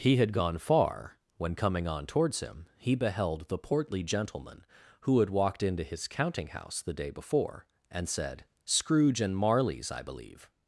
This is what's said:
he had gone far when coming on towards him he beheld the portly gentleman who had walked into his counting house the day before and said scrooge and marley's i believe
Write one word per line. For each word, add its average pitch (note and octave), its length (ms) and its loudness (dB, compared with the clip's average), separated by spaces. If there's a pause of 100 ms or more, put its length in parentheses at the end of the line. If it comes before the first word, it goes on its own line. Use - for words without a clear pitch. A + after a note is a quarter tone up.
he C3 160 6
had A2+ 160 4
gone E2+ 240 2
far F2 600 0 (180)
when E2+ 160 -2
coming F2+ 340 0
on D2+ 200 -4
towards D#3 320 0
him G#2 260 -10 (140)
he B2+ 160 0
beheld F#2+ 540 -2
the F2+ 100 -2
portly C#3+ 440 -2
gentleman - 640 -6 (360)
who C3 180 4
had G2+ 100 6
walked G2 320 2
into F#2 220 0
his E2 240 -8
counting C#3 400 -4
house - 340 -10
the E2+ 120 -6
day D2 180 -6
before - 560 -2 (240)
and F2+ 180 -4
said C#2 360 -6 (200)
scrooge D3 560 4
and G2 140 0
marley's G#2+ 560 2
i B1 120 -8
believe A#1+ 460 -14 (180)